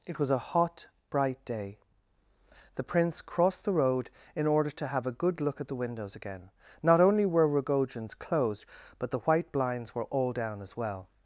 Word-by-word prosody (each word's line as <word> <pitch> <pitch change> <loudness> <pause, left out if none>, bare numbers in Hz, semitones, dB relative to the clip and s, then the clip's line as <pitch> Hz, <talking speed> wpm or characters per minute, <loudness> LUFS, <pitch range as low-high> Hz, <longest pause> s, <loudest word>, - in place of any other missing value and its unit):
It 175 - -8
was 145 -2 +1
a 135 - +4
hot, 170 +5 0 0.2
bright 135 -2 0
day. 105 -4 -6 1.0
The - - -4
prince 170 -2 +2
crossed 185 +3 +1
the 205 - +1
road 130 -6 +2 0.3
in 150 0 0
order 150 0 +3
to 150 +1 -5
have 130 -2 -2
a 130 - -1
good 175 +8 -1
look 145 -1 -2
at 145 - -6
the 135 - -6
windows 120 -5 -5
again; 95 -2 -11 0.3
not 165 +1 +7
only 200 +3 +7
were 165 -4 +5
Rogojin's 135 -6 0
closed, 105 -2 -1 0.3
but - - -5
the - - -1
white 160 +1 +2
blinds 125 -4 -2
were 120 - -3
all 130 -2 -1
down 110 -4 -5
as 95 -2 -11
well. 100 -5 -6
135 Hz, 190 wpm, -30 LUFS, 120-160 Hz, 1.0 s, not